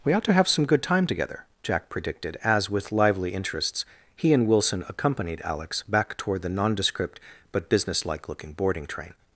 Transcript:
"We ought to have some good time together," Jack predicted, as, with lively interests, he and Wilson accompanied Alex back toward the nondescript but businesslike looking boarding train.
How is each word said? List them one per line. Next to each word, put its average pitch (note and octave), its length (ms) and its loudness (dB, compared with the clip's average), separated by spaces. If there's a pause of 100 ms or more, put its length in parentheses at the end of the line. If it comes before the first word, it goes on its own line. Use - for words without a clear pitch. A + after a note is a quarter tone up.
"We C#3+ 100 2
ought G#3 100 0
to G#3 100 4
have F3+ 140 6
some - 180 2
good C#3 160 4
time F#3 240 2
together," - 400 -4 (160)
Jack - 280 -2
predicted, E2 540 -6
as, G#2+ 260 2
with G2+ 220 -4
lively G2+ 420 2
interests, - 520 -6 (300)
he D#3+ 180 4
and A#2+ 140 4
Wilson G#2 420 2
accompanied F2+ 540 -4
Alex D#2+ 440 -6
back G#2+ 300 0
toward F#2+ 240 -4
the F2+ 80 -4
nondescript G2 720 -2 (320)
but F#2+ 180 -4
businesslike F2+ 580 -2
looking D#2 260 -12
boarding E2+ 340 -2
train. D#2+ 260 -10 (220)